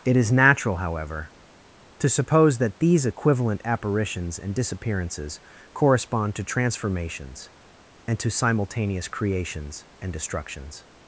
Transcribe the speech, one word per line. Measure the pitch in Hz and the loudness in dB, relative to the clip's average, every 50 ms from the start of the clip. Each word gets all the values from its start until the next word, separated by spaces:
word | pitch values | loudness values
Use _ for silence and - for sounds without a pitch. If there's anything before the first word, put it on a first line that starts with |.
| _ | _
It | 127 127 | 4 4
is | 127 117 104 | 4 4 6
natural, | 123 131 131 135 143 - - 117 92 | 6 8 8 8 6 6 2 -2 -2
however, | 85 95 85 85 80 78 76 80 78 78 - - - - - - - - - - - - - - - | -2 -2 -4 -4 -4 -6 -6 -8 -10 -10 -12 -16 -20 -20 -20 -20 -20 -20 -20 -20 -20 -20 -20 -8 -2
to | - 135 | -2 0
suppose | - - 131 - 156 160 160 156 131 | 0 0 0 2 4 6 6 6 4
that | 113 123 107 - - | 2 0 -2 0 2
these | 160 170 175 165 135 | 4 4 4 4 4
equivalent | 117 - - - 151 143 123 123 113 104 95 - | 0 -4 2 2 2 2 4 2 0 -2 -2 -2
apparitions | 117 117 - - 107 101 107 107 - - 92 87 85 85 - | -2 -2 -2 0 -2 0 0 0 -2 -4 -6 -6 -6 -6 -6
and | - 98 98 | -8 -4 -2
disappearances | 117 123 - 101 95 - 117 104 95 87 85 - - 76 76 - - - - - - - - - | -2 -2 -4 -6 -6 -4 -4 -2 -2 -2 -4 -6 -8 -8 -10 -10 -14 -18 -20 -20 -20 -20 -16 -2
correspond | - 151 139 131 117 - - - 113 107 104 104 | 2 4 4 4 4 2 -2 -2 -2 -2 -2 -4
to | - 98 | -6 -6
transformations | - - 123 123 123 113 - - 104 92 87 85 82 - - 71 65 64 - - - - - - - - - - - - - - | -4 -2 0 0 0 -2 -2 -4 -4 -2 -2 -4 -6 -8 -12 -14 -14 -16 -16 -18 -20 -20 -20 -20 -20 -20 -20 -20 -20 -20 -14 -4
and | - 117 - | -4 -4 -2
to | - 120 | -2 -4
simultaneous | - - 127 120 113 107 101 - - 117 104 101 98 90 85 - | -2 0 0 2 2 0 -2 -4 -4 -4 -2 -2 -2 -4 -6 -8
creations | - - 110 101 95 92 87 - - 80 73 73 73 - - - - - | -6 -4 -2 0 0 0 -2 -4 -8 -10 -10 -10 -12 -14 -18 -20 -16 -10
and | 95 95 | -8 -8
destructions. | 80 80 - - - 80 73 - - 71 69 73 78 - - - - - - | -6 -6 -8 -6 -6 -8 -8 -10 -14 -14 -14 -16 -16 -18 -20 -20 -20 -20 -20